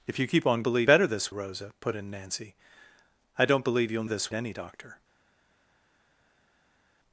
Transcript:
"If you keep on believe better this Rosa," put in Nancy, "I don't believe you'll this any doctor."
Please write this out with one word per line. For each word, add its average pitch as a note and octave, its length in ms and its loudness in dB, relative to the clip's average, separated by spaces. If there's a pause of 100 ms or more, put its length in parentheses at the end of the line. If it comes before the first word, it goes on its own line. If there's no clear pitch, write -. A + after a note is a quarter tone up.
"If A2+ 100 -6
you C3 100 0
keep D#3+ 200 4
on A#2 160 4
believe A#2+ 260 4
better E3 220 8
this G#2 260 -4
Rosa," G2 520 -10
put G#2+ 160 -4
in G2+ 120 -10
Nancy, G2 460 -12 (840)
"I B2+ 80 4
don't C3 200 2
believe A#2 260 0
you'll A2 160 -2
this A2 280 -4
any A2+ 180 -4
doctor." F#2 480 -14 (2250)